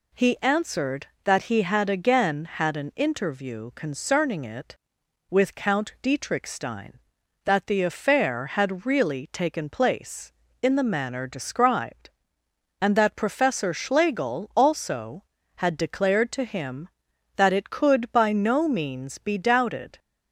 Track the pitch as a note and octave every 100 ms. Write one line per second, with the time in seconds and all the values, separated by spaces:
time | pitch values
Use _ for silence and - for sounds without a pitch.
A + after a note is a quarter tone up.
0 | _ - B3 - - D4+ E4+ - C#3 C3+
1 | - _ - F#3+ - A3+ F3 G#3 G3+ F#3+
2 | A#3 B3+ F#3 D3 E3 - D#3 D3+ C#3+ -
3 | D4+ D4+ F3+ C3 C3 A2+ A2+ - D#3 C#3
4 | - C#4 D4+ F3+ A#2+ A2+ - - _ _
5 | _ _ _ F#3+ F#3+ - - G3+ G#3+ _
6 | B3+ C#4+ - D3 - - C3 G#2+ G#2+ -
7 | _ _ _ _ - G3 - G3+ F3 -
8 | - C#4+ D#3+ A#2+ C3+ - G3+ F#3 B3 C#4+
9 | F#3 C3+ C#3 - F3 - D3+ - B3 C#3+
10 | - - - _ _ _ B3+ C4+ B3 D#3+
11 | C3 B2 C3 - - - B3+ G3+ A#2 -
12 | - _ _ _ _ _ _ _ G3+ G3+
13 | G#3+ - G#3 - C4 - F#3+ D#3+ - D4
14 | E4+ G3+ B2+ C3 G#3 - C#4 D#4 - C3
15 | A2 D#3 _ _ _ - F3+ D#3 E3 -
16 | F#3+ G3+ A#3+ - A#3+ G3 C3+ B2+ E3+ _
17 | _ _ _ - F#3+ F#3+ - - D4 C4+
18 | A#3 A#3+ G#3+ G#3+ G#3 C4+ E4 A3 C#3+ C3
19 | C3 - - G#3 A#3+ B3 A#3+ C3+ - -
20 | _ _ _